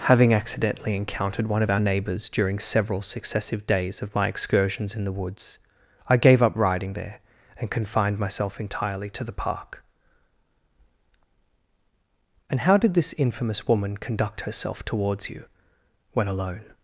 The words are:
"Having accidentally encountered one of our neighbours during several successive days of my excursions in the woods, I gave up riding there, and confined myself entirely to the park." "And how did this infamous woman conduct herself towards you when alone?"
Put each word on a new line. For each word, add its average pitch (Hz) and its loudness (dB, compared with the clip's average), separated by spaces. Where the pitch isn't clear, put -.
"Having 120 6
accidentally 107 -2
encountered 98 -4
one 107 0
of 107 2
our 101 2
neighbours 98 0
during 101 0
several 101 2
successive - -2
days 92 0
of 101 -10
my 101 2
excursions 98 0
in 107 -4
the 98 -2
woods, 95 -6
I 127 6
gave 123 8
up 104 2
riding 95 0
there, 92 -8
and 110 -6
confined 104 0
myself 101 -2
entirely 101 -6
to - -8
the 110 -8
park." - -6
"And 131 -2
how 185 6
did 196 4
this 175 2
infamous 117 -2
woman 101 0
conduct 107 -4
herself - -4
towards 101 -2
you - -14
when 104 0
alone?" 95 -4